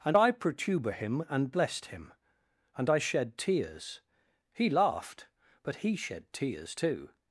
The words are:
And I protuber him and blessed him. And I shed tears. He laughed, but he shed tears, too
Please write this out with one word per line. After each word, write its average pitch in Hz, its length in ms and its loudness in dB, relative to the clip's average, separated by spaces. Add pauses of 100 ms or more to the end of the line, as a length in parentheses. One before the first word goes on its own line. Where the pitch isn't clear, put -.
And 156 140 4
I 220 160 8
protuber 160 640 -2
him 120 360 -2
and 135 220 0
blessed - 360 0
him. 82 260 -14 (640)
And 131 120 0
I 156 100 4
shed 127 380 -2
tears. 85 640 -2 (520)
He 233 160 0
laughed, 147 580 0 (360)
but - 140 -6
he 214 180 -2
shed - 380 -10
tears, 82 420 -6
too 104 360 -2 (220)